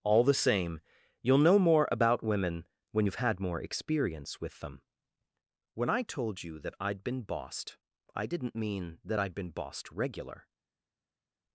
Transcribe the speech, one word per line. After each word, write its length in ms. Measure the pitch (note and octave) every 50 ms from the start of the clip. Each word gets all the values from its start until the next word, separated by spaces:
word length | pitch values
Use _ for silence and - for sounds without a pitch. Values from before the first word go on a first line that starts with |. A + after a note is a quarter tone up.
| _
"All 200 | G#2 G#2+ A2+ A#2+
the 100 | C3+ C3+
same 460 | - - C3 A2 F#2+ F2+ E2+ E2 D#2+ _ _ _ _ _ _ _ _
you'll 260 | - A#2+ C3 C#3+ D3
know 120 | E3 F#3+ G#3
more 280 | F#3 E3+ E3 D#3 D3 -
about 320 | - A2 A#2 A#2 A#2+ - -
women 440 | A2 G#2 G2+ F#2+ F2 E2+ E2+ E2+ _ _ _ _ _
when 140 | - G#2+
you've 240 | G#2 G2+ - - B2
had 140 | A#2 G#2+ F2+
more 200 | G2 F#2 E2+ D2+
experience 800 | - - - - - - D#3 D3+ C3 F2+ D#2 D2+ C#2+ - - -
with 200 | D#2+ D2+ - -
them. 220 | - D2+ C#2+ C2+ _ _ _ _ _ _ _ _ _ _ _ _ _ _ _ _ _ _ _
When 160 | A2+ A#2+ C3
I 120 | F#3 B3
told 420 | A#3+ - - D3+ B2 A2 G2+ - -
you 160 | E2+ D#2+ D#2
that 140 | D2 E2+ - _
I'd 240 | F#2+ G2+ G2+ F#2+
been 200 | _ A#2+ B2+ C3
'bossed,' 560 | A2 - F2+ D2 C2 - - - - - - _ _ _ _ _ _ _ _
I 100 | - G#2
didn't 300 | A#2+ E3 E3 B2+ A#2+ _
mean 460 | A2+ A2 G#2+ G2+ G2 F2+ E2+ E2 -
that 160 | _ F2 A2
I'd 160 | G#2+ G2 F#2+ E2
been 160 | G2 F#2 E2+
bossed 420 | D#2 - D2 C#2 - - - -
regular. 580 | D#2 F2+ B2 C#3+ A2+ E2 C#2 - - - _ _ _ _ _ _ _ _ _ _ _ _ _ _ _ _ _ _ _ _ _ _